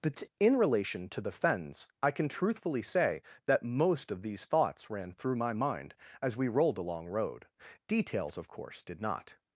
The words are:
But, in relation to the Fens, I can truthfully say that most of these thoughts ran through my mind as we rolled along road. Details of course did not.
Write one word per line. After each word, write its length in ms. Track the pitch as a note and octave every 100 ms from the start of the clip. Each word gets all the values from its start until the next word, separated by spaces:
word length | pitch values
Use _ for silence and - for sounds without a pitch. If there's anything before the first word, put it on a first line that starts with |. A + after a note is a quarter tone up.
But, 200 | D#3 - - _
in 180 | G#3 C4
relation 520 | F#3+ A2+ G2 F#2 F2+
to 120 | -
the 100 | G2+
Fens, 560 | - E3+ G#2 D2+ C#2 - _
I 80 | C#3+
can 180 | C#3 D3+
truthfully 540 | - G3 A3+ F3+ C3+
say 400 | - F3+ C3+ D#2 - -
that 160 | - C3+
most 460 | A#2+ B2 F3 D#3 -
of 140 | F#2
these 220 | G#2+ G2+
thoughts 440 | - D#3+ A2 - -
ran 240 | G#2 F2+
through 220 | F2+ C3+
my 180 | B2 A#2
mind 400 | A2 C#3 F2 C#2 - - -
as 120 | C3+
we 120 | A2+ C3
rolled 320 | A2+ D#3+ G#2
along 280 | F2 E2+ E2+
road. 380 | G#2 F#2+ A#1 - _ - - -
Details 500 | A3+ - G#2 D2+ F2
of 100 | E2
course 340 | - - -
did 180 | - F2
not. 380 | G#2+ E2 - - _